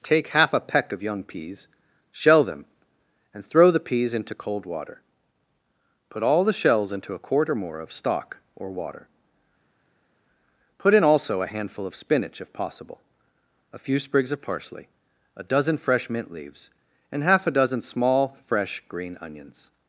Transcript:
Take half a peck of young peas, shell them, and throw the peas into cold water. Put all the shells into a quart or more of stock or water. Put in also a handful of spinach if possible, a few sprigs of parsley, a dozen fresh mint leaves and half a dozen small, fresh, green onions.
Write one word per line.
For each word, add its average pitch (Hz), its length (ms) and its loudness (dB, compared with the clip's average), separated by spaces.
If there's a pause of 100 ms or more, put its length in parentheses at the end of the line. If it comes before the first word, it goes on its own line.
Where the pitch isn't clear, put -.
Take 156 260 2
half 151 220 2
a 135 80 2
peck - 320 -2
of 98 120 -6
young 104 200 -4
peas, 87 440 -14 (440)
shell 156 320 6
them, 76 220 -4 (680)
and 104 120 -14
throw 170 240 8
the 165 100 2
peas 120 360 -2
into 110 180 -4
cold 104 320 -6
water. 82 360 -10 (1080)
Put 107 140 -6
all 147 200 4
the 208 100 0
shells 107 380 2
into 98 220 -8
a 90 60 -8
quart 147 300 0
or 151 60 -2
more 85 240 -6
of 80 140 -12
stock - 440 -4 (180)
or 95 160 -10
water. 80 360 -10 (1700)
Put 196 140 4
in 208 120 6
also 143 380 2
a 90 40 -2
handful 104 400 -8
of 90 80 -10
spinach - 460 -2
if - 120 -14
possible, - 480 -10 (720)
a 117 60 -18
few 135 200 -2
sprigs 131 340 0
of 107 100 -8
parsley, - 460 -10 (480)
a 101 60 -14
dozen 143 340 0
fresh 127 320 0
mint 117 220 -6
leaves 73 400 -14 (400)
and 147 120 -6
half 185 240 2
a 165 40 2
dozen 131 300 0
small, 131 560 0 (100)
fresh, 101 420 -2
green 87 320 -8
onions. 76 500 -16 (180)